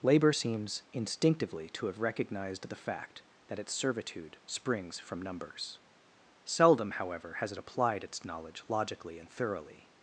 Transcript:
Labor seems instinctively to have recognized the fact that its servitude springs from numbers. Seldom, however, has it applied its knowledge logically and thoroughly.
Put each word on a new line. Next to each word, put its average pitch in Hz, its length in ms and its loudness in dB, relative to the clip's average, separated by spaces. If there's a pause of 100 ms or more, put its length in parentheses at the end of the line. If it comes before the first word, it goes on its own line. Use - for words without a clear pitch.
Labor 147 300 8
seems 110 520 -2 (100)
instinctively 110 760 2
to - 160 -4
have 95 120 -4
recognized 104 680 -2
the 104 60 -6
fact - 480 -8 (260)
that 104 100 -6
its 101 140 -8
servitude 107 720 -4
springs 98 540 -4
from - 220 -8
numbers. 90 580 -8 (680)
Seldom, 135 460 6
however, 87 440 -6
has 104 160 -2
it 98 60 -8
applied 107 460 0
its - 200 -10
knowledge 82 460 -8
logically 101 500 -2
and 82 100 -16
thoroughly. 90 640 -6 (120)